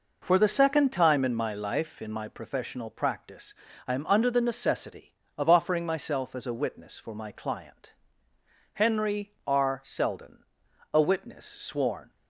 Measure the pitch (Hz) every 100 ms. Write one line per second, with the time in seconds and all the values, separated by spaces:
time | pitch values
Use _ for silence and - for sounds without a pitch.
0 | _ _ - 180 208 - 269 294 277 180
1 | 165 147 131 117 110 104 104 123 160 -
2 | 110 107 107 - 110 135 117 127 113 -
3 | 139 107 - 95 - - - - - 131
4 | 160 208 240 233 240 233 165 123 104 82
5 | - _ _ - 147 170 - 175 170 156
6 | - 139 127 127 123 117 139 - 82 -
7 | - 107 107 - 143 104 76 _ - _
8 | _ _ _ _ _ _ _ - 226 220
9 | 214 208 202 _ - 139 135 135 - -
10 | 123 95 - - _ _ _ _ _ 156
11 | 151 190 - - - - - 143 127 87
12 | 73 _